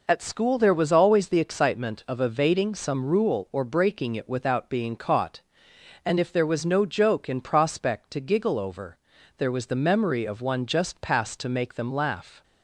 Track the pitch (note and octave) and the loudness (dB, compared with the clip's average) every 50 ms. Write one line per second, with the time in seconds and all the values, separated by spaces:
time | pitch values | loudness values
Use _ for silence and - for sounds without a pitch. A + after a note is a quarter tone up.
0 | _ - E3+ - - - - - A3 B3 C4 B3 A3+ G3+ F3+ D#3 E3 D3 E3+ D#3+ | _ 0 0 0 0 -12 -6 -2 0 0 2 4 4 4 4 4 2 4 6 6
1 | F#3 G#3 A3 G#3 F3+ - F3+ E3+ D#3 - - - D3 C3 G2 A2+ B2 A2+ A2 - | 6 6 6 4 2 2 0 0 0 0 0 2 2 2 2 0 -4 -6 -6 -8
2 | - - B2+ A#2 C3 A#2+ A2+ B2+ C#3+ D#3 F3+ F#3 G3 G#3+ G#3 - - - C3+ C3 | -8 -8 -4 -2 -2 -2 0 0 2 2 2 2 0 -2 -4 -6 -4 -4 -4 -2
3 | B2+ C#3 E3 G3+ A3 G#3+ C3+ G#2 F#2+ _ - C#3 C3 A#2 B2+ E3+ F#3 G#3 G#3 - | -2 0 2 2 2 2 0 -2 -4 _ -4 -4 -4 0 0 2 2 2 0 -2
4 | C#3+ A#2 A2+ G#2+ - - B2+ B2+ - C3+ B2+ A#2 - _ C3+ B2 A#2 A#2 A#2 - | -4 -4 -4 -6 -6 -4 -6 -2 0 0 -2 -2 -2 _ -4 -4 -4 -4 -6 -8
5 | - - D#3 B2 F#2+ E2 - - _ _ _ _ _ _ - - - - - - | -2 0 0 0 0 -4 -10 -20 _ _ _ _ _ _ -20 -20 -20 -20 -20 -8
6 | _ - F3 F3 E3+ - - F3+ D#3+ D#3 E3 D3 D#3+ E3+ F3+ G3 G#3 D#3+ - - | _ -2 0 0 0 0 0 0 0 2 0 -2 0 0 2 2 0 0 0 0
7 | G#3 A3 G3 C#3+ - - C3 B2+ - - - D3+ D#3 D3+ - - - C3 A2 - | 2 2 2 0 -2 -6 -6 -6 -4 2 2 4 4 2 -2 -4 -4 -4 -4 -4
8 | _ _ - D3 C3+ C3+ G3 A3 A#3 A3+ D#3 A2 G2 F#2+ F2+ F#2+ G2 E2 - _ | _ _ -10 -10 -2 -2 -2 0 0 -2 -2 -2 -4 -6 -8 -10 -14 -14 -14 _
9 | _ _ _ _ - _ _ _ C#3+ B2+ B2 B2+ A#2+ - B2 B2+ C#3+ E3 G3 A3 | _ _ _ _ -20 _ _ _ -2 -2 -2 -2 -4 -4 -4 -2 0 2 2 2
10 | A3 F3 C#3 A#2+ A2 G#2+ G#2 G#2+ B2 C3 C3 B2+ B2 A#2+ - D#3+ F#3 - - _ | 2 0 0 -2 -2 -4 -6 -6 -4 -4 -2 -2 -2 -2 -2 -2 -2 -2 -8 _
11 | - - D3 B2 A2 - - _ - B2+ B2+ B2+ B2 A#2+ - - A#2 A#2+ C3+ C#3 | -2 0 0 0 0 -2 -8 _ -6 -4 -2 -2 -4 -4 -6 -8 -6 -4 -4 -4
12 | D3 D3 G#2+ F2+ - - - - _ _ _ _ | -4 -4 -4 -8 -12 -20 -20 -20 _ _ _ _